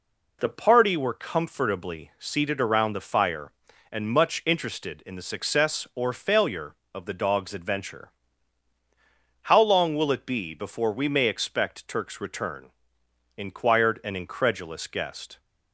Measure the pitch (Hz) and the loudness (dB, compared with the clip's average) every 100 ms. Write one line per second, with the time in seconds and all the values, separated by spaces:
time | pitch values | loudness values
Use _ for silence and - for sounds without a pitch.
0 | _ _ _ _ - - - 240 208 170 | _ _ _ _ -6 0 6 8 8 2
1 | 131 - - 165 165 - 123 95 90 82 | -2 -4 -2 -2 -2 -2 0 0 -4 -8
2 | 76 _ - 147 143 139 117 110 110 101 | -12 _ -4 -2 0 0 2 4 2 -2
3 | - 110 95 80 71 _ _ _ _ 110 | -2 0 2 -2 -10 _ _ _ _ -6
4 | 107 127 160 - - 165 120 - 92 78 | 0 2 2 0 -2 -2 -4 -8 -10 -10
5 | - 92 - 104 - 147 156 - - - | -12 -12 -10 -8 -2 2 2 -2 -10 -4
6 | 123 123 - 214 175 90 76 _ _ 95 | -4 -4 0 2 2 -2 -10 _ _ -12
7 | 92 92 101 101 90 98 87 98 - - | -8 -2 0 0 -2 -10 -4 -4 -6 -16
8 | - _ _ _ _ _ _ _ _ _ | -20 _ _ _ _ _ _ _ _ _
9 | _ _ _ _ - 185 220 190 170 151 | _ _ _ _ 4 6 6 4 4 0
10 | 151 131 - 123 85 80 101 - 113 104 | 0 0 -2 -6 -6 -10 -10 -2 -2 0
11 | 143 143 120 - - 123 98 - - 113 | 0 2 0 0 -4 -2 -2 -4 -6 -6
12 | 101 - 98 - 101 69 65 _ _ _ | -6 -10 -10 -6 -6 -6 -16 _ _ _
13 | _ _ _ - 98 - 120 113 113 107 | _ _ _ -12 -10 -2 4 6 4 0
14 | 107 95 87 - 123 104 85 80 - 98 | -6 -6 -8 0 0 0 -10 -10 -8 -6
15 | 76 - - - _ _ _ | -6 -8 -16 -20 _ _ _